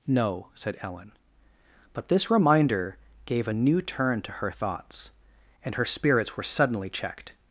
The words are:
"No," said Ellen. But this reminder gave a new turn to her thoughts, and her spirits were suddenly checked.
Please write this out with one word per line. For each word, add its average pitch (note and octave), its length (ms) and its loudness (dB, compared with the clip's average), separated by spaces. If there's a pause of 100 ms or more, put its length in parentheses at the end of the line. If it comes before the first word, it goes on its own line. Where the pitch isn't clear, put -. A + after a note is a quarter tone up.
"No," A2 480 0
said - 260 -8
Ellen. F#2 300 -12 (800)
But - 140 -8
this F#3+ 240 2
reminder D3 680 4 (300)
gave A#2+ 200 -2
a A2 60 -2
new C3+ 300 2
turn B2+ 400 -2
to - 100 -12
her G2+ 200 -6
thoughts, - 640 -8 (540)
and A#2+ 80 -6
her B2 120 0
spirits B2 520 0
were - 80 -8
suddenly A2+ 460 0
checked. - 420 -10 (180)